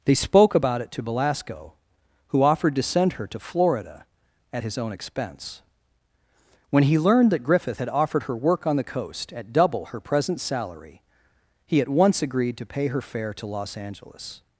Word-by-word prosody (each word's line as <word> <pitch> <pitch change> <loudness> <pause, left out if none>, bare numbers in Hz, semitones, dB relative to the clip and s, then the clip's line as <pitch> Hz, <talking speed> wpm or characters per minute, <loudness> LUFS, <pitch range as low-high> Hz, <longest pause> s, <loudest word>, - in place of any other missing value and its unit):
They 140 - +5
spoke 200 +8 +6
about 130 -7 +2
it 120 - -11
to 130 - -7
Belasco, 130 +6 -4 0.5
who 135 -1 +2
offered 150 +1 +3
to 130 - 0
send 180 +6 +2
her - - -9
to - - -11
Florida 170 - -1 0.5
at 120 -1 -6
his 110 -2 -7
own 115 -4 -5
expense. 95 - -9 1.1
When 140 0 +5
he 150 +3 +4
learned 220 +8 +5
that 165 -7 -1
Griffith 165 0 0
had 125 -3 -5
offered 155 -1 0
her 130 - -5
work 165 +8 0
on 150 -2 +1
the 135 - -1
coast, - - -8
at - - -12
double - - +2
her - - -11
present 145 +5 -2
salary, 85 - -7 0.6
he 155 - +2
at 130 - -2
once 175 +5 +4
agreed 125 -4 -2
to - - -10
pay 140 0 -3
her 140 0 -4
fare 110 -3 -7
to 110 - -11
Los 105 0 -7
Angeles. 100 -2 -13
140 Hz, 185 wpm, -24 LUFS, 115-160 Hz, 1.1 s, spoke